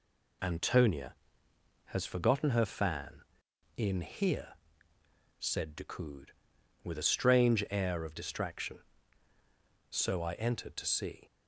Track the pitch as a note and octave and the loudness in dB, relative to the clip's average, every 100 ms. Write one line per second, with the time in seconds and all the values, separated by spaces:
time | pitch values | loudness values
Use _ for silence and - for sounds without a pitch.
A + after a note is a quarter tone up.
0 | _ _ _ _ F#2+ E2 - B2+ B2 D2 | _ _ _ _ -4 -2 4 6 6 2
1 | C2 - _ _ _ _ _ _ - G2 | -6 -14 _ _ _ _ _ _ -6 -4
2 | - F2+ A2 C#3 D3 A#2 A2 - G2 D2+ | -4 2 4 4 2 2 2 2 0 0
3 | C#2+ C#2+ _ _ _ _ _ - G#2 F#2 | -8 -16 _ _ _ _ _ -4 0 0
4 | F2 - G3 D#2 A#1+ - _ _ _ _ | -4 -2 -2 0 -6 -18 _ _ _ _
5 | _ _ _ _ - F#2+ D#2 D2+ - - | _ _ _ _ -6 -4 -4 -8 -10 -6
6 | D#2 C#2 - _ _ _ _ _ F2+ D#2 | -8 -8 -14 _ _ _ _ _ -8 -2
7 | - - B2 B2+ B2 A2+ - G2+ F#2 F2 | -2 2 6 6 6 4 0 0 0 -2
8 | D#2+ D#2+ - - F2+ - - - _ _ | -4 -6 -8 -4 -4 -4 -10 -10 _ _
9 | _ _ _ _ _ _ _ _ _ - | _ _ _ _ _ _ _ _ _ -4
10 | - F#2+ E2+ - A#2 A2+ - - - - | -2 0 -2 -2 -2 -2 -6 -8 -4 -4
11 | F#2+ - - _ | -4 -8 -20 _